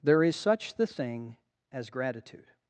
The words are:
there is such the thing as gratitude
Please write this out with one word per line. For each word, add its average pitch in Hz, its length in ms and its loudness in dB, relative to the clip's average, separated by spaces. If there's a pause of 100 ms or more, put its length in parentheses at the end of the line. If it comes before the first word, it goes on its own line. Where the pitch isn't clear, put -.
there 151 200 6
is 165 120 4
such - 420 -2
the 226 120 0
thing 117 520 -8 (340)
as 123 180 -10
gratitude 127 640 -8 (180)